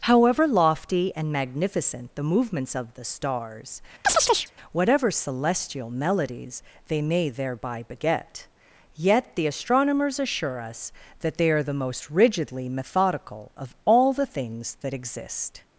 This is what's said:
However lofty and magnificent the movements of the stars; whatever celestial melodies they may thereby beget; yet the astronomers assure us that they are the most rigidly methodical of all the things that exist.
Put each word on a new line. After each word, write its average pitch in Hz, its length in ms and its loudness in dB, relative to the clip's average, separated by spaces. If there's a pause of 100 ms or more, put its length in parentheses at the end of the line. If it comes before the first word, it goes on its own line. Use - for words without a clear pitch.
However 240 420 6
lofty 180 680 4
and 156 160 -2
magnificent 135 840 -2
the 147 80 -4
movements 170 520 0
of 120 200 -6
the 123 80 -16
stars; 117 800 -6 (880)
whatever 226 380 4
celestial 135 800 -4
melodies 127 720 -2 (240)
they 151 160 -2
may 160 280 0
thereby 120 580 -6
beget; - 580 -2 (480)
yet 196 420 2
the 156 120 0
astronomers 277 720 0
assure 143 400 -4
us 113 320 -10 (300)
that 156 160 -2
they 165 120 4
are 151 140 2
the 139 100 -2
most 131 380 -4
rigidly 147 580 2
methodical 131 880 -2
of - 160 -10 (120)
all 254 280 6
the 277 140 0
things 117 560 -8
that 135 100 -4
exist. - 720 -10 (160)